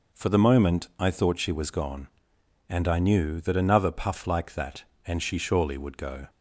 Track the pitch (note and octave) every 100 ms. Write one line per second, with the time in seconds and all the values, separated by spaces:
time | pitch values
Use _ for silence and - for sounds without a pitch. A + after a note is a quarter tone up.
0 | _ _ G2+ G#2 A2+ B2+ F#2+ F2 - -
1 | F#2+ E2+ F2+ F2 - D#2 D2+ - C#2+ C#2
2 | C#2 _ _ _ _ _ _ F2 E2+ E2+
3 | F#2 G#2 D#2 E2 E2+ F2+ F#2+ G#2 F#2+ -
4 | G#2 - - E2+ - - C#2 - _ _
5 | - E2+ - F2+ - F#2 D2+ C#2 C#2+ C2+
6 | C#2+ C2+ C#2 _